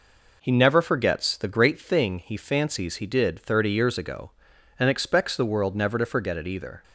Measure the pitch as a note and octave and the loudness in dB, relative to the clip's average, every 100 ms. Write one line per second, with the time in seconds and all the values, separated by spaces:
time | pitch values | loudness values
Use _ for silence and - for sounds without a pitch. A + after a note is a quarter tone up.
0 | _ _ _ _ - B2 C3 D#3+ E3 D3 | _ _ _ _ 0 6 6 6 2 0
1 | G#2+ - - - G2+ A2 B2+ D#3+ - F3+ | 2 0 -4 -6 -4 2 2 2 -2 0
2 | A2 F2+ - G#2 - C#3+ D3+ - F2 - | 0 -4 -8 -12 -4 -2 -2 -4 -6 -6
3 | G#2 B2+ G#2 D#2+ - A2 G#2+ G#2 B2 A2+ | -4 0 0 -2 -2 0 0 0 0 -2
4 | E2 B1+ - _ _ _ _ - B2+ C3 | -8 -10 -14 _ _ _ _ -2 0 0
5 | - F3 - - A#2 G#2+ G2 G2+ G#2 A#2 | 0 0 0 -4 -2 0 -2 0 -2 -2
6 | A#2 B2+ F#2+ E2+ E2 F#2 B1+ - _ | -2 -2 -4 -6 -6 -8 -10 -16 _